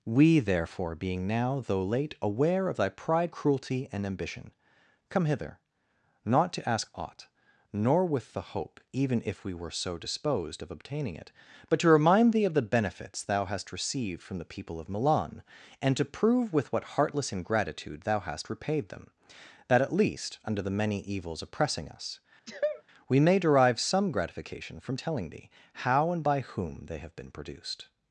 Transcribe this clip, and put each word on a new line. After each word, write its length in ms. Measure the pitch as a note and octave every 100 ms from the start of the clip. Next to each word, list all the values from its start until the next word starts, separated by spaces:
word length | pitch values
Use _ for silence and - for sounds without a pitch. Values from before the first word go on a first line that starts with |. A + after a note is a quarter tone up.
We, 340 | - A#2 D#3+ D#3+
therefore, 560 | G2+ F2+ E2 - F2
being 320 | E2 F#2 F#2 F#2
now, 320 | A2+ B2 C#3
though 240 | A#2 F#2+
late, 320 | F#2+ A#2+ D3+ -
aware 460 | G#2 G#2 D#3 F#3 F#3
of 100 | -
thy 120 | G2
pride, 420 | - - E3 F3
cruelty, 560 | - D3 C#3 - B2+ C3+
and 140 | G2+
ambition, 460 | G2 F#2+ F2 - - _ _ _ _ _ _
come 160 | F#3+
hither, 340 | D#3 C#3+ D2 - _ _ _ _ _ _
not 280 | G#2 C3 F3+
to 140 | - -
ask 220 | A2+ -
aught, 320 | - D#2+ - - _ _ _ _
nor 340 | G#2 A2+ E3
with 280 | F#3 C#3 -
the 80 | G#2
hope, 380 | - G2+ - - _
even 300 | B2+ C3+ A#2
if 220 | - F#2+
we 80 | G2+
were 180 | E2+ E2
so 280 | - F#2+ E2+
disposed, 640 | E2 - D3 A#2+ D#2 E2
of 80 | E2
obtaining 440 | D#2+ - C#3+ B2+
it, 160 | D#2 - _ - - -
but 100 | D#3+
to 80 | E3+
remind 440 | D#3 D#3 G3 A#3
thee 120 | A3
of 100 | G3+
the 60 | D3+
benefits 640 | G#2+ A#2 G2+ - - -
thou 220 | - G2+
hast 260 | F#2+ G2+ -
received 520 | F2+ - C#3+ G#2 D#2+
from 160 | - F#2
the 60 |
people 340 | D#2 - F#2 E2
of 100 | D#2+
Milan, 540 | G2+ C#3 C#3+ D#2 F#2 _ - - -
and 160 | C3+ C3
to 80 | C#3
prove 480 | - A3 B3 A3+
with 180 | D#3 -
what 240 | A2 - -
heartless 360 | D3 C#3+ -
ingratitude 720 | G2 E2+ A2 E2+ D2 - D2+
thou 180 | G#2+ G#2+
hast 300 | F2 D2+ -
repaid 380 | A2+ - D3+ G2
them, 240 | - - _ _ - - - -
that 140 | B2+
at 120 | C3+
least, 460 | F3 F3+ C2+ - - -
under 160 | G2+
the 80 | F#2+
many 320 | G2+ G#2+ G2+
evils 400 | F#2+ G2+ E2+ D#2+
oppressing 480 | - - D3 - D2
us, 320 | - - - _ _ - - D5+ - _ - _
we 140 | C3
may 180 | D#3 G3
derive 400 | E3+ C#3 B2+ A#2
some 320 | - F#3 G3+
gratification 680 | A2 E2 - - - - E2
from 160 | -
telling 340 | C3+ - D3 D#2+
thee 200 | A#1+ - _ _
how 380 | - B2 C3 D#3+
and 120 | F3
by 160 | D3 C#3+
whom 460 | A#2+ - E2+ C#2
they 140 | C#2 D#2
have 160 | D#2+ -
been 140 | C2+
produced. 580 | D2+ D2 C#2 - - - _ _